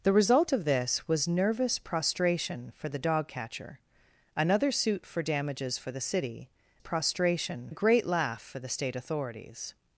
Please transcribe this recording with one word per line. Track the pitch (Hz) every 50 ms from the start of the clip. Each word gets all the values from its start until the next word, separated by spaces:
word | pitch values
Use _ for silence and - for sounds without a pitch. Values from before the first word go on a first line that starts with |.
| _
The | 196 190
result | 214 202 190 240 285 349 -
of | 285 220 156
this | 147 139 127 123 127 - - -
was | - 160 156 -
nervous | 170 170 180 190 214 226 226 254 240 -
prostration | - _ - - 160 156 - - - 180 175 175 165 - - 175 123 120 123 -
for | - - 151
the | 135
dog | 139 143 165 160 156 151
catcher, | - - 127 113 117 - - - - - - _ _ _ _ _ _ _ _ _ _ _
another | - 156 170 190 208 240 285
suit | 247 - - 220 208 - -
for | - - 175
damages | 156 160 151 143 143 147 139 - 135 127 123
for | - - 135
the | 123 135
city, | - - - 190 143 120 113 113 123 _ _ _ _ _ _
prostration | _ _ - 175 160 156 - - - 180 175 175 165 - - 175 120 123 127
a |
great | 156 - 202 220 233 240 -
laugh | - 180 170 151 123 113 -
for | - - - 135
the | 120 123
State | - - 143 131 123
authorities. | 123 - - 160 151 139 123 110 110 - - 113 - - - - _ _ _ _